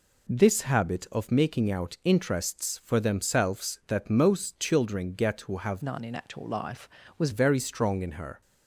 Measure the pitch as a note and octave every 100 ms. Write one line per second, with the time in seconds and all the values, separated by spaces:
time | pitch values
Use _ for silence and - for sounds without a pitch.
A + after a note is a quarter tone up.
0 | _ _ - B2 G#3+ - B2+ B2+ F2+ F#2
1 | - A2 - B2+ D#3 - G#2+ F#2+ F2 -
2 | F3+ F#3 - F2 - - - - - A#2
3 | G#2+ G2+ - C3 F#2+ - - - - G#2
4 | - G#2+ E3+ F#3+ - _ - D#3 A2+ G2
5 | F2+ F#2 A2 G#2 - F#2+ G#2 G2 C#3 A#2
6 | A2+ A#2+ - - A#2 A2 - B2+ - -
7 | - _ D#3 G#2 C3+ C#3 - - A2 F#2+
8 | F2+ D#2+ D2+ - _ _